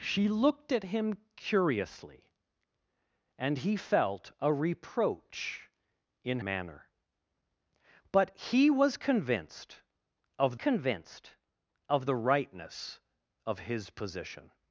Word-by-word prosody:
She 200 +1 +2
looked 285 +7 +2
at 235 -6 +2
him 215 +2 -1 0.2
curiously, 160 - -1 1.1
and 135 +2 -1
he 200 +9 0
felt 100 - 0
a 145 +2 +4
reproach 160 +4 -2 0.5
in 125 0 -2
manner. 90 -6 -5 1.2
But 195 0 +4
he 270 +5 +5
was 280 -2 +5
convinced 125 - -1 0.6
of 135 -3 +2
convinced 130 - -2 0.5
of 140 -2 +2
the 135 -2 +2
rightness 120 - -1 0.5
of - - -3
his 110 -4 -6
position. 100 -5 -9
145 Hz, 100 wpm, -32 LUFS, -, 1.2 s, he